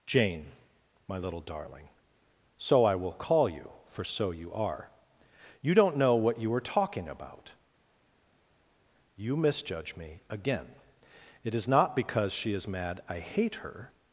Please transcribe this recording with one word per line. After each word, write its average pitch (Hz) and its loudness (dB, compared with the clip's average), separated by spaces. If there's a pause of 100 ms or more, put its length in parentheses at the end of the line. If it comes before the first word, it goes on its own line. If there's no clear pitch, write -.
"Jane, 90 2 (600)
my 95 -6
little 87 -6
darling 76 -12 (680)
(so 127 6
I 101 6
will 90 -4
call 156 2
you, 73 -10 (180)
for - -10
so 98 -4
you 82 -10
are), 98 -4 (720)
you 165 0
don't 180 6
know 131 6
what 117 2
you 113 0
are 127 0
talking 190 -2
about; 67 -14 (1700)
you 113 -4
misjudge 143 0
me 80 -14
again: 101 -4 (680)
it 113 -2
is 110 -2
not 139 4
because 107 0
she 107 -2
is 98 -4
mad 90 -6
I 87 -6
hate 214 -2
her. - -14 (220)